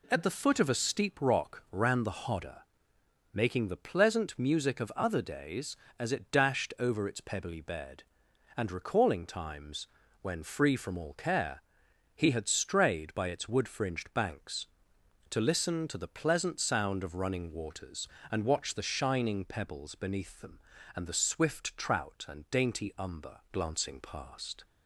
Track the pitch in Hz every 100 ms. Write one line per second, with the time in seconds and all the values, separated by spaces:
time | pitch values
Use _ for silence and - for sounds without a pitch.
0 | - 262 190 - 277 277 151 120 - -
1 | 208 - 135 98 73 - _ 92 117 123
2 | 107 - - 104 - - - _ _ _
3 | _ _ _ - 120 131 104 87 - 175
4 | 220 226 208 - 127 160 139 120 110 -
5 | 226 185 85 69 71 98 147 - - -
6 | 117 127 - 139 135 131 - - 123 107
7 | 98 - - 98 85 82 71 82 69 67
8 | _ _ _ _ _ - 110 90 - 196
9 | 247 98 82 92 80 73 73 73 - _
10 | _ _ 98 85 78 - 143 131 - 90
11 | 76 - 160 180 80 69 _ _ _ _
12 | _ - 135 120 - - - 196 165 82
13 | 78 - 90 87 - 123 117 - 98 85
14 | - - 101 71 - - - _ _ _
15 | _ _ _ 117 117 170 - 165 160 87
16 | 85 - 151 170 175 - - 120 101 98
17 | 90 87 95 90 85 80 78 - 65 -
18 | - - - 110 107 143 - - - -
19 | 135 131 117 101 92 - 101 73 73 -
20 | 95 98 92 - - - - - - -
21 | 87 - - - 160 - - - - 104
22 | - _ - 73 76 127 127 - 101 -
23 | 95 82 71 - _ 95 82 78 - 67
24 | - 78 64 - - - - _